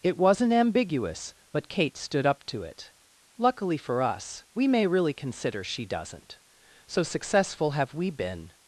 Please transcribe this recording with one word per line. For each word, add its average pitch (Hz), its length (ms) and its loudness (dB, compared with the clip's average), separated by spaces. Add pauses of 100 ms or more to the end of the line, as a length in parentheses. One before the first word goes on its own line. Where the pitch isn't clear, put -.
It 180 140 0
wasn't 196 340 6
ambiguous, 196 800 2 (180)
but - 180 -4
Kate 160 260 0
stood - 300 -2
up 139 220 2
to 107 160 -8
it. - 280 -14 (460)
"Luckily 208 400 0
for 127 240 -2
us 110 520 -4
we 262 140 0
may 233 200 4
really 170 260 2
consider 120 500 -6
she - 220 -6
doesn't. - 540 -10 (480)
So - 160 0
successful 160 680 0
have 139 220 -2
we 175 160 -4
been." 90 440 -8 (140)